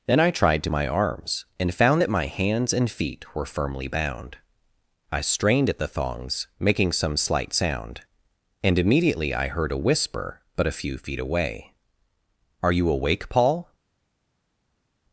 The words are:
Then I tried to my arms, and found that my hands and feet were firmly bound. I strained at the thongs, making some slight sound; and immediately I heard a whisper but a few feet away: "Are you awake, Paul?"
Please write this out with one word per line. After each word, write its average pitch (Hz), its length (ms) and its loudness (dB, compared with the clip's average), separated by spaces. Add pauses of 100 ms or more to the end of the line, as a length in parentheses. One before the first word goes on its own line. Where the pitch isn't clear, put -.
Then 143 120 4
I 170 120 4
tried 80 320 4
to - 60 -2
my 73 180 0
arms, 80 580 -2 (140)
and 90 140 0
found 143 280 4
that - 100 2
my 87 160 0
hands 107 460 0
and 123 180 2
feet - 440 -6
were 73 120 -4
firmly 67 420 -4
bound. 71 500 -4 (720)
I 71 80 -2
strained 113 500 2
at 80 80 -4
the 76 100 -2
thongs, 64 600 -6 (100)
making 107 360 2
some 78 240 -2
slight 69 340 -2
sound; 60 480 -4 (640)
and 90 140 4
immediately 92 560 2
I 67 140 -2
heard 73 240 -2
a 67 60 -2
whisper 69 640 -2 (160)
but 87 100 0
a 73 120 -2
few 67 180 -6
feet 64 240 -8
away: 65 540 -4 (880)
"Are 90 100 4
you 87 180 2
awake, 73 380 0
Paul?" 143 420 2 (1400)